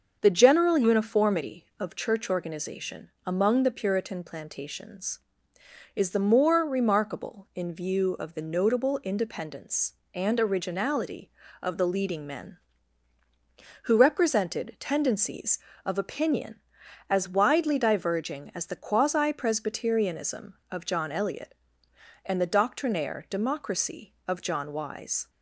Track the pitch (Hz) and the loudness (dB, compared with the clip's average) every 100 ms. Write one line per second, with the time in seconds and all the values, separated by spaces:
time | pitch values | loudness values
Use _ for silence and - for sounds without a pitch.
0 | _ _ 208 175 254 320 349 320 226 226 | _ _ 4 8 8 8 4 4 4 4
1 | 220 214 214 190 131 - _ _ 180 - | 2 2 2 0 -4 -14 _ _ -8 -6
2 | - 220 - 185 165 151 - - - 85 | -2 -2 0 -4 -4 -8 -8 -8 -10 -12
3 | - _ - 185 196 254 254 - 202 190 | -16 _ -4 0 2 4 2 0 -2 -2
4 | 185 180 170 165 156 - 143 - - 185 | -2 -10 -8 -12 -10 -12 -10 -12 -14 -12
5 | - - _ _ _ _ - - - - | -12 -12 _ _ _ _ -20 -20 -12 -4
6 | 185 196 202 233 302 330 311 262 233 202 | 0 2 4 6 6 4 2 0 2 2
7 | 214 - - 202 - - 175 165 185 190 | 0 -6 -10 -14 -14 -8 -6 -4 -2 0
8 | 185 180 165 160 160 170 202 240 262 277 | 0 -2 -6 -6 -2 2 2 2 0 -2
9 | 196 202 220 - 156 143 - - - _ | -4 -2 -4 -4 -10 -10 -8 -6 -6 _
10 | _ 175 196 240 220 190 180 175 247 294 | _ -4 0 2 2 0 -2 -4 -2 -2
11 | - - - _ - - 185 165 180 190 | -4 -10 -16 _ -20 -6 -6 0 0 0
12 | 190 160 143 135 - 170 _ _ _ _ | -4 -4 -8 -10 -12 -18 _ _ _ _
13 | _ _ _ _ _ _ - - - 220 | _ _ _ _ _ _ -20 -12 2 6
14 | 269 - 339 220 175 151 - - - 285 | 6 6 2 2 0 -4 -8 -10 -2 0
15 | 285 208 - - - - - - - 185 | 2 0 -2 -4 -6 -6 -6 -10 -4 -4
16 | 190 - 320 294 - - _ _ - - | -4 -2 0 0 -4 -14 _ _ -20 -20
17 | _ 196 185 185 208 320 311 285 226 208 | _ 0 2 2 4 4 2 2 2 2
18 | 170 170 160 143 143 160 - - - 208 | 0 -2 -4 -10 -10 -10 -8 -10 0 2
19 | 294 302 294 294 233 220 214 - 226 226 | 2 2 -2 0 -2 -2 -4 -4 -2 0
20 | 202 165 - - - - _ 180 - 175 | 0 -4 -8 -10 -14 -20 _ -10 -4 -4
21 | 156 156 208 - - _ _ _ _ _ | -2 -4 -4 -6 -14 _ _ _ _ _
22 | - - - 185 180 202 240 - 262 190 | -20 -16 -4 -2 2 2 2 -2 -2 -2
23 | 143 - - 196 233 294 - 180 - - | -2 -6 -6 -2 -2 -2 -4 -4 -4 -8
24 | - _ - 180 - 156 147 147 147 - | -16 _ -6 -6 -4 -4 -4 -6 -6 -10
25 | - - - _ | -8 -8 -8 _